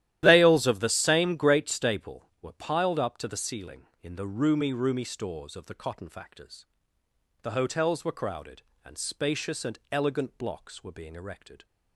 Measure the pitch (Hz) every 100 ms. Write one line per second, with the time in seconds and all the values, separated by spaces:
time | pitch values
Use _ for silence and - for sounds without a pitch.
0 | _ _ 165 170 170 156 127 101 117 -
1 | - 160 180 165 147 143 151 - 123 101
2 | - 65 _ _ 80 - - 156 185 156
3 | 123 _ 113 104 - 117 85 67 67 _
4 | 85 90 101 104 151 151 143 123 131 127
5 | 117 - 101 80 73 95 - - 135 110
6 | 85 - - - - - _ _ _ _
7 | _ _ _ _ 117 117 131 160 160 165
8 | 165 - 110 82 71 65 _ _ 67 -
9 | - - 147 151 - 156 123 107 _ 143
10 | 143 139 135 _ 117 76 - - 98 82
11 | 80 82 98 90 - - - _ _